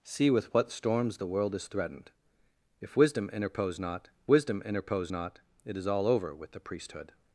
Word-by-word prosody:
See 145 0 +2
with 115 -5 +2
what 115 - +3
storms 115 -1 0
the 95 - -5
world 100 +2 -1
is 95 - -7
threatened. - - -6 0.7
If - - -14
wisdom 145 -8 +5
interpose 100 -3 -3
not 90 -1 -7 0.2
wisdom 145 -9 +5
interpose 100 -3 -3
not 85 -1 -7 0.3
it 105 -2 -8
is 95 +1 -6
all 100 0 +1
over 120 -8 +2
with - - -15
the - - -13
priesthood." - - -12
100 Hz, 180 wpm, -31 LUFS, 95-115 Hz, 0.7 s, wisdom